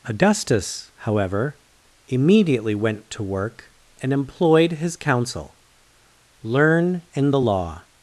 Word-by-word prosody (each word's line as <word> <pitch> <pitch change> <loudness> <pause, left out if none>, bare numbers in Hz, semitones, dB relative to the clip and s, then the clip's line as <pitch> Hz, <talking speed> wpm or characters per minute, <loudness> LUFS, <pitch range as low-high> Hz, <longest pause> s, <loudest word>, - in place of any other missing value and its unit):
Augustus, 120 - 0
however, 105 +7 -3 0.5
immediately 135 - +3
went 110 +1 -3
to - - -8
work 100 +3 -7 0.3
and 130 - -2
employed 160 +4 +3
his 170 +2 -5
counsel, 120 - -3 0.9
learn 165 +8 +2
in 140 0 +1
the 140 -1 +2
law. 95 - -1
130 Hz, 105 wpm, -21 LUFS, 105-160 Hz, 0.9 s, immediately